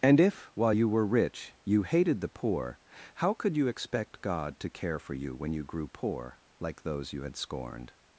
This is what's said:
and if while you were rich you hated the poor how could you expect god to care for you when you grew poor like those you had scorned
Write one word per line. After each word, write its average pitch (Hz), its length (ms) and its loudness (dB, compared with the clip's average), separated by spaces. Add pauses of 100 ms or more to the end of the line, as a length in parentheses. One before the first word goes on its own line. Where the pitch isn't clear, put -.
and 139 160 8
if 190 360 2
while 110 180 4
you 110 160 4
were 110 180 4
rich 101 480 0 (120)
you 101 180 4
hated 160 380 2
the 90 80 -4
poor 71 500 -4 (360)
how 180 180 0
could 160 240 0
you 139 100 2
expect - 540 -4
god 80 380 -4
to 85 100 -6
care 80 300 -4
for - 140 -10
you 67 220 -6
when 76 160 -4
you 76 140 -4
grew 78 240 -6
poor 64 500 -6 (200)
like 82 240 -8
those 71 280 -6
you 69 120 -8
had 69 120 -10
scorned 60 560 -10 (260)